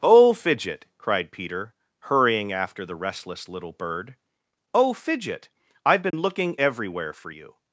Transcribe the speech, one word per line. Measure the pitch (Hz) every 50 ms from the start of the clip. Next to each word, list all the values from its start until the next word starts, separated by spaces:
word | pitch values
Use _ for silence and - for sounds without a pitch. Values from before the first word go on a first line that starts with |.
| -
"Oh, | 170 220 240 240 240 220
Fidget!" | - - 170 151 120 - 92 76 - - _ _
cried | _ - 117 104 95 87 -
Peter, | - - 92 87 90 92 101 117 _ _ _ _ _ _
hurrying | - - 143 135 127 120 113 107 104 101
after | 95 92 92 87 - - 95
the | 87 87
restless | 82 90 98 92 - - 92 87 - -
little | - 90 90 87 85
bird. | 78 - 90 85 82 87 95 131 131 _ _ _ _ _ _ _ _ _ _ _ -
"Oh, | 233 254 262 220
Fidget! | - - - 320 262 202 113 87 - - _ _ _ _ _ _ _ _
I've | 139 180 202
been | 180 190 160 160
looking | 165 190 185 - 185 175 165
everywhere | - 139 143 123 117 110 95 87 87 80 78
for | - - -
you." | 82 76 78 76 - _ _ _ _